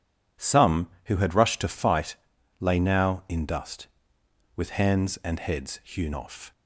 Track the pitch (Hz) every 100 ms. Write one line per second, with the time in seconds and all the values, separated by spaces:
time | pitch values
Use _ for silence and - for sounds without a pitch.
0 | _ _ _ _ - 139 110 80 87 -
1 | - 95 95 90 113 - 98 - 113 78
2 | - - _ _ _ _ 92 90 92 95
3 | 95 92 - 85 78 78 - - - _
4 | _ _ _ _ _ - 85 - 101 95
5 | 95 - - 82 - 76 67 - - -
6 | 80 73 - - - _